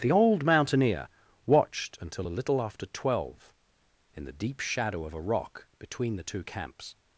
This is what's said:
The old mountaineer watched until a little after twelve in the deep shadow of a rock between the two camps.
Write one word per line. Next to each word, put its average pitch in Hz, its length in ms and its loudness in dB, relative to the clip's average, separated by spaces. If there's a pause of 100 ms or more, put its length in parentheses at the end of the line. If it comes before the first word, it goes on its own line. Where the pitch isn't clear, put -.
The 120 100 2
old 208 320 6
mountaineer 135 680 4 (360)
watched - 560 2
until 90 260 -8
a 87 60 -4
little 131 320 0
after 101 240 -8
twelve - 640 -4 (640)
in 76 80 -10
the 67 100 -10
deep 117 280 -6
shadow 98 440 -4
of 78 80 -8
a 82 80 -8
rock 98 460 -4 (140)
between 117 340 -4
the 90 80 -6
two 92 220 -6
camps. - 500 -12 (220)